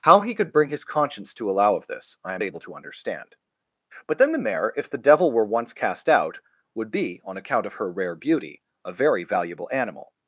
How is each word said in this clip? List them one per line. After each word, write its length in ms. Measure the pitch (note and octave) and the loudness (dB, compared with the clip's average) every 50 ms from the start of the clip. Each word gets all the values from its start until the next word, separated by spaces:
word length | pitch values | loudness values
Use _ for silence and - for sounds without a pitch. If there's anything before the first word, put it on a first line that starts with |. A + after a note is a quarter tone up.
How 200 | - D#3 F3 G3+ | 10 8 8 8
he 120 | G3+ A#3+ A3+ | 6 0 -2
could 180 | - G3 D#3 | -2 -4 2
bring 180 | - D3+ D3+ C#3 | 2 2 2 2
his 140 | D3 C#3+ - | -2 -10 -10
conscience 480 | - - D#3 D3 C#3 - G#2+ G2 - - | -4 -2 -2 -2 -2 -4 -12 -14 -14 -10
to 140 | - A#2 G2+ | -6 -4 -2
allow 260 | F#2+ G2 G2+ G#2 G2 | 2 4 4 4 4
of 100 | D#2+ - | 2 -2
this, 320 | - - - - - - _ - | -8 -12 -10 -10 -12 -12 _ -10
I 80 | F2+ F#2 | -10 -6
am 100 | F#2 G#2 | -6 -6
able 160 | F#2+ - E2+ | -8 -8 -12
to 140 | - - D#2+ | -16 -16 -18
understand. 640 | D2 - - - - - A#2 F2+ D2+ - _ _ _ _ _ _ _ _ _ _ _ _ _ - - _ | -16 -16 -18 -18 -10 -10 -8 -8 -8 -12 _ _ _ _ _ _ _ _ _ _ _ _ _ -20 -20 _
But 120 | - D#3 D3+ | -6 2 2
then 140 | C4 D4+ D#4+ | 4 2 2
the 60 | D4 | -2
mare, 340 | D#3+ A2 F#2+ D#2 F#2+ A2+ - | -2 -2 -2 0 -2 -2 -2
if 140 | - - - | -6 -6 -6
the 80 | - | -10
devil 340 | B2+ - C#3+ D3+ D3+ F3+ D#3 | 0 6 6 6 6 6 2
were 140 | A#2 A2+ A2 | 4 2 2
once 280 | G#2 A2 A#2 A#2 - - | 2 0 -2 -2 -4 -6
cast 360 | - B2+ G#2 F2+ - - - | -4 -4 -4 -4 -2 0 2
out, 320 | D3+ G#2+ D#2 D#2+ - - _ _ _ _ _ _ _ | 2 4 2 0 -6 -12 _ _ _ _ _ _ _
would 160 | A2 A2+ A2 | -8 -8 -4
be, 300 | G#2+ G3+ F3 F#2+ F2+ F#2 _ | -4 -4 -4 -4 -6 -10 _
on 120 | F#2+ F#2+ | -12 -12
account 280 | F#2+ F#2 - C#3 A#2 G2+ | -12 -6 -2 -2 -2 -2
of 100 | G2+ - | -4 -6
her 140 | - A2 F#2 | -6 -6 -4
rare 280 | F2 G2 F#2 F2 E2+ | -4 -4 -4 -4 -6
beauty, 440 | D#2 - C#3+ E3 C#3 F2 C#2+ - _ _ _ _ _ _ | -6 0 0 0 0 -2 -8 -16 _ _ _ _ _ _
a 80 | F#2 | -14
very 320 | F#2 F#2 C3 D3+ B2+ F#2 F2 | -4 0 2 2 2 2 -2
valuable 460 | - G2 F#2 F2 E2+ E2+ D#2+ F2 - | -2 -2 -2 0 -2 -6 -10 -8 -6
animal. 400 | B2+ C3+ B2 G#2 D2+ C2+ - _ _ _ _ | -4 -4 -4 -4 -6 -14 -20 _ _ _ _